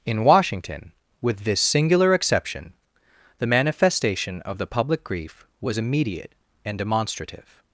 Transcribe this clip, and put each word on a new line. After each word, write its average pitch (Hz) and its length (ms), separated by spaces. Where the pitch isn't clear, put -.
In 110 200
Washington, 117 680
with 107 220
this 104 180
singular 180 540
exception, - 580
the - 80
manifestation 120 1000
of 98 160
the 98 100
public 139 360
grief 85 420
was 110 180
immediate 117 540
and 104 140
demonstrative. 107 840